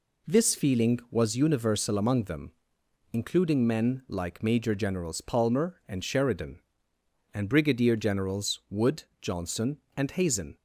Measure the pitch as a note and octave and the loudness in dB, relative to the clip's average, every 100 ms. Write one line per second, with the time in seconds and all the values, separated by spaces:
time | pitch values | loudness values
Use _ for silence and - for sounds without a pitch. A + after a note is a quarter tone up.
0 | _ _ - G3+ A3+ - D3 B2 A2+ A#2+ | _ _ 2 2 4 0 2 4 4 2
1 | - A2+ A2 A#2 D#3 C#3 A2+ G#2 - G2+ | -2 0 0 2 2 2 0 0 0 0
2 | G#2+ C3 G#2 D2+ D2 _ _ _ _ _ | 2 0 -2 -8 -10 _ _ _ _ _
3 | _ A#2 A#2 E3+ F3 C#3+ A#2 A2+ A#2 C3 | _ -6 0 0 2 2 2 2 0 -2
4 | - F#2+ F2+ - A2 A#2 A2+ G2+ G#2 F#2 | -6 -6 -6 -4 0 0 0 -2 -2 -2
5 | E2+ D#2 - B2 A#2 B2+ F3 - - A2+ | -6 -8 -4 0 2 2 -2 -6 -10 -8
6 | - C3 C3+ F2+ D2 D2+ _ _ _ _ | -2 0 0 -2 -6 -12 _ _ _ _
7 | _ _ _ G#2 G2+ C#3+ D3+ A#2+ A#2+ A2+ | _ _ _ -6 2 2 2 2 2 2
8 | G#2+ G2 F#2+ G2 G2+ - _ G2 A#2+ D3+ | 0 0 -2 -4 -4 -4 _ 0 0 0
9 | - _ - F2 F#2 - A#2 D3+ _ - | -14 _ -6 -6 -6 -4 -4 -4 _ -6
10 | C#3 - F3+ G2 D2+ - | -4 -2 -2 -2 -6 -12